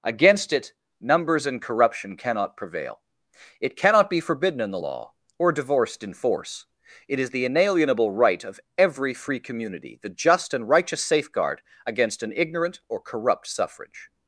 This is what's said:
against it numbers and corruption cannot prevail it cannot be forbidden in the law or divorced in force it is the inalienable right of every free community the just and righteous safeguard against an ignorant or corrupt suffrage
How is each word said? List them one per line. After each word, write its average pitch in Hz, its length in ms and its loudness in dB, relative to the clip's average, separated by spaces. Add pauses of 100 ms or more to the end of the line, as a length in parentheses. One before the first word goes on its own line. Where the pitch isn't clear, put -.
against 175 480 4
it 139 220 -4 (260)
numbers 151 460 0
and 127 160 -4
corruption 113 560 0
cannot 110 400 -2
prevail 80 440 -8 (580)
it - 160 -4
cannot 202 340 4
be 170 100 0
forbidden 156 400 -2
in 104 120 -2
the 95 80 -4
law 67 360 -8 (260)
or 170 120 4
divorced 135 540 0
in 95 100 -10
force - 520 -4 (420)
it 135 100 -2
is 131 120 -4
the 127 140 -4
inalienable 139 680 2
right 101 320 2
of 95 160 -16 (180)
every 135 340 2
free 127 280 -8
community 98 600 -10
the 107 80 -10
just 165 460 0
and 117 140 -6
righteous 165 340 2
safeguard 90 600 -2 (220)
against 113 380 -2
an 110 120 -6
ignorant 170 540 -4
or 104 120 -6
corrupt 113 480 -2
suffrage - 640 -8 (160)